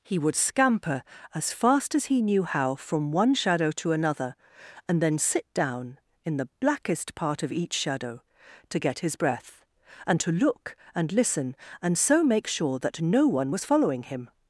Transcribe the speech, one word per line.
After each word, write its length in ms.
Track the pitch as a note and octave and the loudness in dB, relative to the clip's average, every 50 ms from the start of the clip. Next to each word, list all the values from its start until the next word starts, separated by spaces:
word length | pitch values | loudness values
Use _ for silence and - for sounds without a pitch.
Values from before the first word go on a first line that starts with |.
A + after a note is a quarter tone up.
| _ | _
He 160 | - G3+ E3+ | -4 -2 0
would 160 | D3 D#3 D3 | 0 0 0
scamper 680 | - - - - - C4 C4 A#3 G#3 - D#3+ C#3+ B2+ - - - - - - - | 0 -2 0 2 2 4 4 4 0 0 -4 -4 -4 -6 -12 -20 -20 -20 -10 -8
as 200 | D#3 - - - | -6 -6 -6 -4
fast 420 | - - A#3 C#4 C#4+ - - - | 2 2 4 4 4 0 0 -2
as 100 | D4 - | -2 0
he 160 | - C4+ B3+ | 2 0 0
knew 220 | A3 G#3 G3+ G3 F3+ | 2 2 2 2 0
how 320 | - - D3+ C3+ C3 C3 | 0 -2 0 0 0 -2
from 360 | - - - E3+ D3+ D3+ D3 | -4 -4 -4 -2 -2 0 0
one 220 | D3+ F3 G#3+ B3+ C4+ | 2 2 4 4 2
shadow 380 | - - G3+ F3 E3 E3 D#3 | 2 2 0 2 2 2 0
to 200 | D#3+ - - E3+ | -2 -2 -2 -2
another 440 | D#3+ D#3+ D#3+ D#3 C#3+ - C3+ B2 B2+ _ _ _ _ - - - - - _ - | 0 2 0 0 0 -2 -6 -8 -8 _ _ _ _ -20 -20 -20 -20 -12 _ 0
and 120 | E3+ E3 | 2 2
then 160 | E3 D#3+ D#3 | 2 2 2
sit 280 | D3+ - - - - - _ _ | 0 0 0 0 -2 -4 _ _
down 460 | F#3+ D#3 C3+ B2 B2 B2 B2 C3 _ _ _ _ _ _ | -2 0 0 -2 -6 -8 -10 -14 _ _ _ _ _ _
in 120 | E3+ D#3 | -4 -2
the 120 | C#3 C3 - _ _ | -2 -4 -6 _ _
blackest 560 | C4 C#4 D4 - _ - E3+ - - - - | 0 0 0 0 _ -4 -4 -4 -4 -12 -8
part 280 | - E3 D3 D3 - - | -4 -4 -4 -2 -2 -4
of 80 | C3 | -4
each 220 | - D#3 E3+ - - | -4 -4 -4 -4 -4
shadow 480 | - - D#3 C3+ C3+ B2+ A#2+ A#2 A#2+ _ _ _ _ - - - - _ _ | -4 -4 -4 -4 -6 -6 -10 -10 -12 _ _ _ _ -20 -20 -20 -20 _ _
to 100 | - D#3+ | -6 0
get 200 | - D3 B2+ - | 0 0 -2 0
his 160 | - E3 - | -4 -4 -2
breath, 520 | - E3+ C#3+ A#2+ A#2 - - - - _ _ _ _ _ - - - - | 0 0 0 0 -2 -8 -20 -20 -20 _ _ _ _ _ -20 -20 -10 0
and 120 | F#3 F#3 E3 | 0 0 0
to 120 | - F3 | 2 0
look 440 | E3 F3 B3+ D4+ - _ _ - - _ - - _ | 0 2 2 2 2 _ _ -18 -18 _ -20 -8 _
and 160 | F3 E3 D#3 | -4 -2 0
listen 440 | F#3 A#3 B3 - - D#3+ C3+ B2+ B2+ _ - - - - | 2 0 2 2 0 -2 -4 -4 -6 _ -18 -20 -14 -4
and 160 | - F3 F3 | 0 0 2
so 260 | - - - C#4+ E4 E4+ | 2 2 4 4 4 4
make 240 | C4+ A3 G#3+ - | 4 2 2 0
sure 320 | - - - F3 C#3 C3 B2+ | -4 -4 -2 0 0 0 0
that 220 | - A#2+ - - | -2 -4 -2 0
no 260 | D#3+ D#3+ F#3+ C4 D4+ | 0 2 4 4 4
one 240 | C#4+ F3 C3 C3+ C3+ | 4 2 2 0 0
was 160 | D3+ D#3+ - | -2 -4 0
following 380 | - C#4+ D#4 C#4+ F3 C3+ B2 | 0 2 2 2 2 0 -4
him. 280 | A#2+ - C#3 B2 B2 - _ _ _ | -6 -8 -8 -8 -10 -12 _ _ _